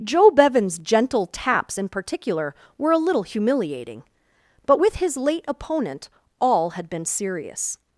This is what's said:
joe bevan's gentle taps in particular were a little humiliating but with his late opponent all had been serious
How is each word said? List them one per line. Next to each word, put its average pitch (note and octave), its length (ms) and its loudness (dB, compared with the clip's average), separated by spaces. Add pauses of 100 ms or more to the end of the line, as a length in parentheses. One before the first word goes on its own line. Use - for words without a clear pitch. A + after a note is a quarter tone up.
joe E4+ 280 8
bevan's B3 480 4
gentle A3 480 2
taps - 500 -2
in G3 100 -4
particular E3+ 680 -4 (200)
were D4+ 160 0
a E4 60 6
little D#4+ 240 2
humiliating D#3+ 800 -2 (640)
but C#4 160 -4
with G4+ 180 0
his F4 200 -4
late D4 320 -4
opponent A#3+ 600 -8 (320)
all F3+ 300 0
had E3+ 180 -12
been E3 160 -8
serious - 760 -8 (180)